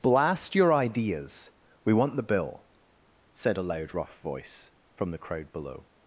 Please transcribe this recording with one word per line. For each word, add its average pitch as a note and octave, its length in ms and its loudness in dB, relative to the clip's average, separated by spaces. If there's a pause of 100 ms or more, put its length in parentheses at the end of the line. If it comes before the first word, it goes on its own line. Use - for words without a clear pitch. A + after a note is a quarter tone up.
"Blast C#3+ 560 4
your F3+ 160 6
ideas! A2 800 0 (320)
we A2 80 4
want B2 240 4
the B2 80 -4
Bill," F#2+ 420 -2 (680)
said G#2 240 0
a F#2+ 40 -4
loud E2 340 -6
rough E2 280 -6
voice - 500 -10 (220)
from F#2 160 -4
the D#2+ 80 -8
crowd D#2+ 340 -10
below. C#2 360 -12 (180)